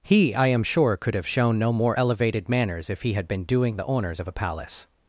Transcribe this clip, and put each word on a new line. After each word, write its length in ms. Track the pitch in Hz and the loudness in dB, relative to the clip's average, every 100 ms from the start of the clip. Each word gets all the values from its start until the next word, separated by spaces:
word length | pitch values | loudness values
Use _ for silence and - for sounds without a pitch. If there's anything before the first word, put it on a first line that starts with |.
He, 300 | - 208 156 | 4 4 4
I 140 | 107 131 | 4 2
am 160 | 120 | 2
sure, 340 | 113 170 135 98 | 2 2 2 2
could 180 | - | -2
have 120 | 98 87 | -2 -2
shown 320 | - 120 110 | 0 2 2
no 120 | 113 | 0
more 280 | 113 117 127 | 2 0 2
elevated 520 | 123 110 117 110 95 | 0 2 0 0 -2
manners 400 | 123 110 85 82 | -2 0 -4 -6
if 140 | 95 | -4
he 100 | 120 | -2
had 140 | 101 87 | -2 -2
been 160 | 95 | -6
doing 320 | 87 127 123 | 0 0 0
the 100 | 104 | -2
honors 360 | 110 131 92 82 | -2 -2 -2 -4
of 100 | 87 | -8
a 60 | |
palace. 540 | - 92 80 - - - _ | -6 -6 -6 -6 -8 -8 _